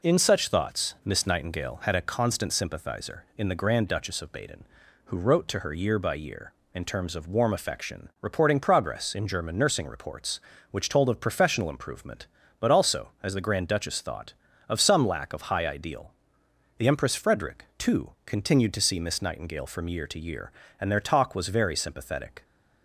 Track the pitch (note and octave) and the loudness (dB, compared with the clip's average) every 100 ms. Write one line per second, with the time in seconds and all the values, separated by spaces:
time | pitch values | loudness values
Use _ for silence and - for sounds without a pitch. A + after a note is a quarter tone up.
0 | E3+ F3 - G2+ - F#2 C2+ - - - | 6 4 6 4 4 2 0 -4 -6 -4
1 | G2+ F#2+ - F2 D#2+ D#2+ C2 - - F2+ | -2 0 2 0 -2 -4 -6 -4 0 0
2 | - - A#2+ A2+ F#2+ - F#2 D#2 - G#1+ | -2 0 0 0 -2 -2 -2 -4 -8 -8
3 | - - _ - G2+ F2 G2+ A#2 G#2 D#2+ | -10 -14 _ -4 -2 0 2 4 2 -2
4 | - - D2+ - G1+ - - - - _ | -4 -8 -10 -12 -14 -16 -20 -20 -20 _
5 | - F2+ G2+ E3 - G2+ D#2 D#2 G2+ G#2+ | -8 -2 2 2 0 -6 -6 -4 0 0
6 | F2+ D2 D2 G1+ - _ _ F2+ F2 G2+ | 0 -4 -8 -12 -16 _ _ -8 -6 -4
7 | F2+ E2+ D#2+ G#2 A#2 F#2+ - - - - | -4 -8 -2 0 2 0 -6 -8 -10 -12
8 | - _ G#2+ - D3+ C#3+ E3+ F3 D#2+ G#1+ | -16 _ -6 2 2 4 4 4 4 -6
9 | - G2+ G#2 F#2 E2 F2+ C#3+ - D2 A1 | -6 -4 -2 -2 -2 0 0 0 -6 -10
10 | - - - - - - _ G2+ - C#3+ | -12 -10 -8 -8 -12 -20 _ -4 2 4
11 | C3 A2 A2+ - F3+ - E2+ C2+ - A#1 | 4 2 -2 2 2 2 -2 -6 -12 -12
12 | - - - _ _ _ A#2 E3+ - - | -14 -16 -18 _ _ _ 4 6 6 0
13 | - _ G2+ G2 F#2+ G2 F2 G#2 - - | -6 _ -6 -4 0 0 0 -2 -2 -6
14 | - G#1+ - _ _ _ - A2+ - F#3+ | -6 -10 -12 _ _ _ -6 2 6 6
15 | A2+ E2 C2+ D#2+ - F2+ D#2+ C#2+ E2 C#2 | 4 0 -6 -10 -2 0 0 -4 -10 -10
16 | - _ _ _ _ _ _ _ A#2 C#3+ | -14 _ _ _ _ _ _ _ 2 4
17 | C3+ - G#3+ G#3 D2 - - _ - A3+ | 0 0 0 0 -2 -10 -20 _ 0 0
18 | - _ - G#2+ - D3 A2 G#2 - F2+ | -2 _ -6 -4 4 4 4 2 0 0
19 | E2+ - F2+ D#2 E2 D#2 C2 - E2+ F2 | -4 -4 -4 -6 -8 -8 -6 -6 -4 -4
20 | D2 E2 E2 C#2+ G1+ - - _ G2 G2+ | -6 -8 -8 -10 -12 -18 -20 _ 0 0
21 | - D3 B2+ G2+ F2+ A2 G2 D2 - C#2+ | 4 4 4 0 0 2 2 0 -6 -10
22 | - C#2+ A#1+ - _ _ _ _ | -8 -8 -8 -16 _ _ _ _